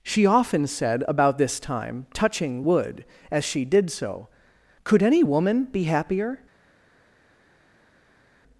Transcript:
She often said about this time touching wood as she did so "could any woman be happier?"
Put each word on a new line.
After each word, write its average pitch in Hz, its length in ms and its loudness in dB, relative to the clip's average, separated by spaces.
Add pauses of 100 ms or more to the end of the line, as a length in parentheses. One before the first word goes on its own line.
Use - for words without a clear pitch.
She 214 220 2
often 196 420 2
said 123 400 -2
about 143 320 2
this 135 220 0
time 120 540 -8
touching 147 540 -2
wood 160 400 0 (260)
as 151 140 -2
she 135 200 -4
did 175 260 2
so 98 360 -8 (580)
"could 208 160 4
any 294 220 4
woman 202 500 2
be 190 140 -2
happier?" 190 560 -2 (2250)